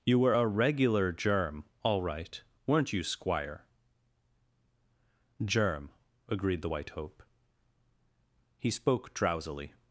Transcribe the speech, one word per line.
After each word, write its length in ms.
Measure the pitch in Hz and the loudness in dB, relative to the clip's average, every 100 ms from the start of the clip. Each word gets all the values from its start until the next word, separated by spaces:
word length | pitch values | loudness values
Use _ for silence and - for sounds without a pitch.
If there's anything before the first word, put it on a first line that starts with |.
You 140 | - 123 | 4 4
were 180 | 127 | 6
a 140 | 113 117 | 4 2
regular 640 | 101 127 147 127 107 92 | 2 0 2 2 4 2
germ, 540 | 85 104 101 82 76 - _ | 0 2 2 0 -6 -16 _
all 200 | 117 98 | -2 0
right, 400 | 90 78 85 - _ _ - | -2 -6 -10 -14 _ _ 0
weren't 280 | 156 135 | 0 0
you 100 | 98 | -4
squire?" 640 | 80 - 92 80 73 76 _ _ _ _ _ _ _ _ _ _ _ _ _ _ _ _ _ _ | -4 -6 -2 -2 -4 -10 _ _ _ _ _ _ _ _ _ _ _ _ _ _ _ _ _ _
"Germ," 460 | 107 110 101 76 71 _ _ _ - | 0 2 0 -2 -10 _ _ _ -6
agreed 340 | 101 95 87 | -2 0 -2
the 80 | 82 | -2
White 240 | 78 73 | -6 -6
Hope. 320 | - 78 - - _ _ _ _ _ _ _ _ _ _ _ _ _ | -10 -12 -14 -20 _ _ _ _ _ _ _ _ _ _ _ _ _
He 120 | 123 | -4
spoke 440 | - - 123 - | 0 0 0 -2
drowsily. 600 | - 92 82 78 71 73 _ _ | -2 0 0 -6 -10 -10 _ _